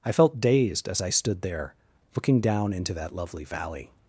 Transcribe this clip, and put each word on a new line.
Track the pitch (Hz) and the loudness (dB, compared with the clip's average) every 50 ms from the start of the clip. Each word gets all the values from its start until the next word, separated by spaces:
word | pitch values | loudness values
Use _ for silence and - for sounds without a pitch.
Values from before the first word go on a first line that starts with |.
| _ | _
I | 120 | 0
felt | 113 - 165 151 156 117 | 4 6 6 4 4 2
dazed | 113 120 127 139 123 101 78 - - | 2 4 4 4 4 2 -2 -4 -6
as | - 90 - | -4 -4 -2
I | 92 90 | -2 0
stood | - - - 107 101 92 | 0 0 0 0 -4 -2
there, | - 92 87 78 69 69 - _ _ _ _ _ _ _ _ | -4 -6 -6 -6 -8 -8 -12 _ _ _ _ _ _ _ _
looking | 127 - - 135 120 | -2 2 4 4 4
down | 110 110 104 104 104 101 98 | 4 2 0 2 0 -2 -2
into | 90 87 87 92 | -4 -4 -4 -4
that | 82 80 80 - | -6 -8 -8 -6
lovely | 90 87 82 - 82 73 | -8 -8 -8 -8 -12 -10
valley. | - - 80 82 82 80 71 64 - _ _ _ | -8 -8 -8 -6 -8 -8 -12 -14 -16 _ _ _